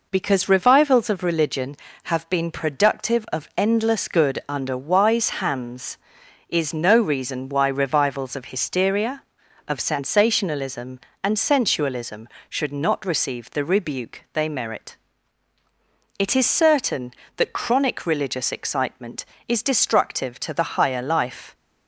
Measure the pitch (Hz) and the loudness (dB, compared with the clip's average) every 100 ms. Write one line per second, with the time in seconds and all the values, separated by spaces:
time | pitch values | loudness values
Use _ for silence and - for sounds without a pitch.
0 | _ 190 - 196 - 190 247 269 294 254 | _ -2 2 2 4 4 8 6 8 4
1 | - 190 180 160 147 - 127 147 - - | 4 0 0 2 0 0 -6 -8 -18 -18
2 | - 165 - 175 170 - 156 135 208 - | -2 -2 0 -2 -2 -2 -4 2 2 2
3 | - 233 208 160 - - 214 226 226 226 | -2 -2 0 -6 -4 0 2 2 2 0
4 | - 175 143 135 - 143 131 127 143 185 | 2 2 2 0 -6 -4 -2 -4 2 4
5 | 214 233 208 - 180 135 120 127 - - | 4 2 -2 -4 -4 -2 -6 -10 -12 -16
6 | _ _ - _ _ 170 160 156 170 233 | _ _ -20 _ _ -2 -2 0 4 4
7 | 185 139 127 127 131 139 139 135 135 151 | 4 -2 -2 -6 -2 0 0 2 2 2
8 | 143 139 131 139 - - - 180 190 202 | 2 -2 -6 -8 -8 -8 -4 0 0 0
9 | 220 277 _ _ _ _ - 139 - 143 | -2 -6 _ _ _ _ -8 -6 -2 -4
10 | 135 208 220 - 185 147 135 131 123 127 | 0 2 4 2 -2 -2 -4 -8 -10 -12
11 | - _ 202 208 - 285 226 - 143 127 | -18 _ -4 -2 2 2 2 0 -2 -2
12 | 120 107 113 - - - 143 143 160 - | -8 -12 -14 -20 -12 -6 -4 0 0 0
13 | 190 156 - 123 113 147 143 196 170 135 | -2 -4 -4 -6 -6 -6 0 0 0 -6
14 | 117 - _ - 156 143 117 110 - - | -8 -14 _ -4 -2 -2 -6 -8 -12 -20
15 | _ _ _ _ _ _ _ _ _ _ | _ _ _ _ _ _ _ _ _ _
16 | _ _ 196 262 247 - 320 302 - 143 | _ _ 0 0 0 4 4 4 0 -6
17 | 123 - - - 175 - - 254 277 - | -6 -12 -20 -4 -2 -2 0 2 2 -2
18 | - 147 135 127 - 113 - 143 127 _ | -2 0 0 -4 -4 -6 -4 -2 -2 _
19 | 120 - - - - 233 - 262 - 214 | -12 -12 -14 -20 -4 -2 0 0 2 2
20 | - - 131 123 - 143 160 - 147 127 | 2 -4 -6 -6 -6 -4 -2 0 0 0
21 | 127 160 123 - - _ _ _ | 0 0 0 -6 -20 _ _ _